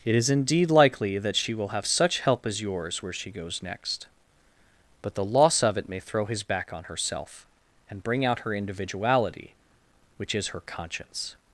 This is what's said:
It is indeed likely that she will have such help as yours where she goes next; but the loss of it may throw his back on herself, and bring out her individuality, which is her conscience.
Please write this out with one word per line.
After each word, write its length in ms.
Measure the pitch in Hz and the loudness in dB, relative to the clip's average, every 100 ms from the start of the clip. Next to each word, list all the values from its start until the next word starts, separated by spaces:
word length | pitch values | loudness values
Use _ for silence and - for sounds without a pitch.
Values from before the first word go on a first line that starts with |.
It 120 | 117 | 4
is 140 | 117 120 | 2 4
indeed 420 | 139 135 160 175 | 2 4 2 6
likely 460 | 156 143 - 104 98 | 8 8 6 -2 0
that 160 | 104 | 0
she 180 | 95 - | -2 -2
will 160 | 110 101 | -4 -2
have 160 | 107 | -4
such 360 | - - 175 - | -2 2 2 2
help 240 | - 123 | 2 2
as 160 | 113 104 | 0 -4
yours 420 | 104 92 82 - | -4 -4 -4 -8
where 120 | 95 | -8
she 160 | - 95 | -10 -10
goes 300 | 95 85 - | -10 -10 -8
next; 460 | 92 - - - - _ _ _ _ _ _ _ _ _ | -8 -10 -8 -8 -10 _ _ _ _ _ _ _ _ _
but 140 | 107 - | -8 -4
the 80 | |
loss 380 | 98 123 160 - | 0 6 6 6
of 160 | 113 101 | 2 0
it 120 | 92 | -6
may 100 | 92 | -10
throw 260 | - 113 107 | -4 -4 -2
his 180 | 110 | -6
back 260 | - 95 - | -4 -4 -4
on 120 | 85 | -12
herself, 600 | 82 82 - 80 73 - - _ _ _ _ | -10 -6 -6 -6 -8 -16 -20 _ _ _ _
and 140 | 101 | -6
bring 200 | 113 123 | -2 0
out 160 | 127 120 | 2 0
her 140 | 113 | -2
individuality, 1000 | 101 101 95 95 95 110 131 101 78 - _ _ _ _ _ _ _ | -4 -4 -6 -6 -2 2 4 2 -4 -18 _ _ _ _ _ _ _
which 160 | 98 | -4
is 140 | 107 - | -4 -4
her 140 | - - | -8 -10
conscience. 720 | - 85 - - - - - _ | -12 -10 -10 -10 -10 -12 -14 _